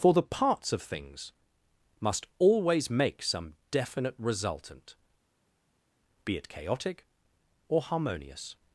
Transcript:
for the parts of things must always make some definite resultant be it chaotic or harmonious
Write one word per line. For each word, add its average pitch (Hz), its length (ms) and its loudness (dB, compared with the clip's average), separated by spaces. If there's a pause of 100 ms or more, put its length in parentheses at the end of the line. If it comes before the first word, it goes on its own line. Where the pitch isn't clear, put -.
for 180 140 8
the 175 80 4
parts - 500 0
of 98 80 -4
things 69 500 -12 (680)
must 107 260 -2 (140)
always 180 500 4
make 123 320 0
some 82 320 -6 (160)
definite 131 480 -4
resultant 98 800 -6 (1300)
be 98 100 -2
it - 100 -10
chaotic 117 600 -6 (640)
or 156 140 2
harmonious 92 720 -6 (200)